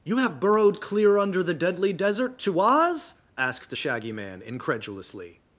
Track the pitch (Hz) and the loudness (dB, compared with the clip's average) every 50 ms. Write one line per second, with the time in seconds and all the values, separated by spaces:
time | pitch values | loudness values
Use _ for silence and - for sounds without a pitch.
0 | _ 151 220 254 262 220 156 123 175 202 214 220 214 202 202 - - - 202 208 | _ -2 0 0 0 0 -2 0 2 4 4 6 6 4 4 2 -6 -4 0 4
1 | 214 202 202 202 202 202 180 185 180 165 170 143 160 180 185 175 196 202 190 160 | 4 6 6 4 2 2 0 0 0 0 0 0 0 0 0 0 0 -2 0 0
2 | 190 202 208 208 254 254 254 - - 208 175 170 196 226 269 302 330 349 349 302 | 0 0 0 0 -2 -4 -4 -4 -4 0 0 2 4 4 4 4 4 2 0 -2
3 | - - - _ _ _ _ - 131 127 127 - - - 127 - - 147 123 113 | -4 -6 -8 _ _ _ _ -4 -2 -2 -2 -6 -10 -6 -6 -4 -2 -2 -4 -4
4 | 107 113 110 107 101 98 92 92 - 113 123 127 - - 131 110 101 107 101 92 | -6 -8 -8 -8 -10 -10 -12 -14 -12 -12 -10 -6 -4 -4 -4 -4 -6 -10 -10 -10
5 | 92 - - 101 90 87 82 _ _ _ _ | -12 -12 -12 -12 -14 -16 -18 _ _ _ _